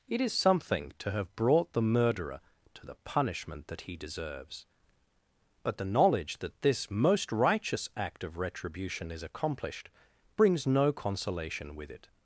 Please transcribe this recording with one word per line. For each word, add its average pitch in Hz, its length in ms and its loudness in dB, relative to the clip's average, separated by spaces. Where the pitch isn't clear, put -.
It 233 140 -2
is 247 120 0
something 90 640 2
to 101 120 -4
have 98 240 -4
brought 139 380 4
the 120 80 2
murderer 110 600 2
to - 120 -18
the 69 180 -12
punishment 82 640 -2
that 85 140 -10
he 87 140 -10
deserves. 78 720 -10
But 120 140 -2
the 98 80 -4
knowledge 110 540 2
that - 220 -8
this - 280 0
most 143 420 2
righteous 127 640 0
act 98 280 -6
of 80 140 -8
retribution 90 760 -6
is 82 120 -8
accomplished - 680 -6
brings 185 300 6
no 139 260 6
consolation 85 840 -4
with 76 160 -10
it. - 180 -14